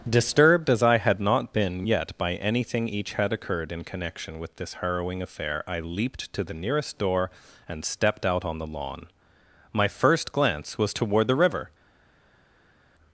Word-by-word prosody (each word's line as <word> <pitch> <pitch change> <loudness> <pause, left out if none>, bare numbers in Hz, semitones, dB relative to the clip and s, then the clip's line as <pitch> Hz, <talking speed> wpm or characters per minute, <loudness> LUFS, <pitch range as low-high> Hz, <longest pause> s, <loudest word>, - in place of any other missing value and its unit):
Disturbed 145 +8 +6
as 125 -4 +4
I 120 0 +7
had 100 -3 +2
not 100 0 +1
been 95 -2 -1
yet 110 0 0
by 90 -2 -1
anything 115 +3 -1
each 105 -1 -5
had 105 +1 0
occurred 85 -7 -4
in 85 -1 -7
connection 85 -3 -8
with 80 - -11
this - - -9
harrowing 90 +1 -3
affair, 90 - -5
I 85 -2 -3
leaped 90 +10 -5
to - - -2
the - - -9
nearest 130 - -3
door 95 -2 0 0.4
and 80 -2 -9
stepped 105 +5 0
out 90 -2 0
on 80 -1 -4
the 80 - -7
lawn. 70 -3 -9 0.7
My - - +3
first - - +2
glance - - 0
was 105 -1 +1
toward 110 -1 +1
the 130 - +4
river. 180 +5 +2
100 Hz, 170 wpm, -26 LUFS, 90-115 Hz, 0.7 s, I